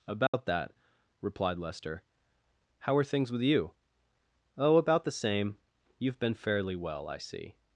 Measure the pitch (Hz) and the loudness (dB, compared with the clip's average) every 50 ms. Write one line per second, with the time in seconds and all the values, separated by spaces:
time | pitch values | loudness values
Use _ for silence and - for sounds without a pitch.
0 | _ - 104 107 127 131 - 120 - - 87 85 71 - - _ _ _ _ _ | _ -8 -2 0 0 0 0 0 0 0 0 0 0 -4 -10 _ _ _ _ _
1 | _ _ _ _ - 101 - - 98 90 90 87 85 80 82 - - 80 80 - | _ _ _ _ -6 -6 -2 0 0 0 0 -2 -6 -8 -8 -8 -10 -10 -10 -10
2 | _ _ _ _ _ _ _ _ _ _ _ _ _ _ _ _ - - 135 143 | _ _ _ _ _ _ _ _ _ _ _ _ _ _ _ _ -2 2 2 2
3 | 139 - - 143 135 117 120 120 123 135 151 120 80 - _ _ _ _ _ _ | 2 2 0 0 0 0 0 0 2 4 4 2 2 -2 _ _ _ _ _ _
4 | _ _ _ _ _ _ _ _ _ _ _ - 139 151 156 165 160 165 160 165 | _ _ _ _ _ _ _ _ _ _ _ 0 4 6 6 6 6 4 2 2
5 | - 147 - - - 107 104 101 101 104 101 _ _ _ _ _ _ _ _ _ | 0 -4 -6 -2 0 0 2 2 0 -2 -4 _ _ _ _ _ _ _ _ _
6 | 123 131 127 _ 123 117 110 - - 110 104 101 95 95 92 87 87 82 76 71 | -4 -4 -2 _ -2 -2 -2 -2 -2 0 0 0 0 -2 -4 -4 -4 -6 -6 -6
7 | 73 76 71 - - - - - - 85 - _ _ _ _ | -6 -8 -8 -10 -10 -10 -10 -10 -12 -12 -16 _ _ _ _